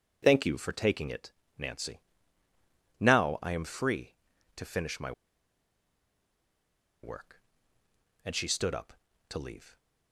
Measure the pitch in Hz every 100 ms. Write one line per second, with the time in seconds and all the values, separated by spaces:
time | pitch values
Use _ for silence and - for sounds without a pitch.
0 | _ _ 143 139 90 67 - - 107 -
1 | 71 60 - _ _ - 67 - - -
2 | _ _ _ _ _ _ _ _ _ _
3 | 110 127 76 - - 85 80 - 131 87
4 | 60 _ _ _ _ - 92 92 78 -
5 | 67 62 _ _ _ _ _ _ _ _
6 | _ _ _ _ _ _ _ _ _ _
7 | - 57 - - _ _ _ _ _ _
8 | _ _ 98 - - - 92 57 - -
9 | _ _ _ 90 65 52 - - _ _
10 | _